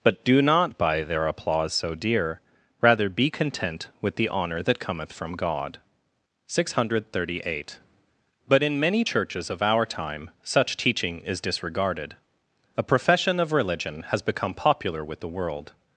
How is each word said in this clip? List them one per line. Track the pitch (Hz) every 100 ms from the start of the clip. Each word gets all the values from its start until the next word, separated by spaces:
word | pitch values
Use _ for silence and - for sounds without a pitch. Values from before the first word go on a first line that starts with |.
But | 117 92
do | 123 135
not | 143 160 170 -
buy | 82 78
their | 78 80 80
applause | - - 80 80
so | - 85
dear. | 80 107 117 80 82 _ _ _ _
Rather | 117 110 101
be | 90 139
content | - 151 - 87 80 - _
with | 104
the | - 110
honor | 95 85 82
that | 82 123
cometh | - 92 104
from | - 82
God."(six | 87 85 76 71 - _ _ _ _ _ _ - - 170
hundred | - 113 113 -
thirty | 98 85 87
eight) | 87 78 - - _ _ _ _ _ _ -
But | 135
in | 147 143
many | 156 214
churches | 226 117 92 90 82
of | 90
our | 104 113
time, | 113 - 78 76 78 _
such | - 147 123 -
teaching | 127 117 90 85
is | 85 92
disregarded. | 95 - 87 85 95 80 73 - _ _ _ _ _ -
A |
profession | - 131 - 175 - 180
of | 160
religion | 151 98 82 - 76 -
has | 107
become | - - 98
popular | - 151 143 98 80
with | 78 78
the | 85 90
world. | 85 73 73 _ _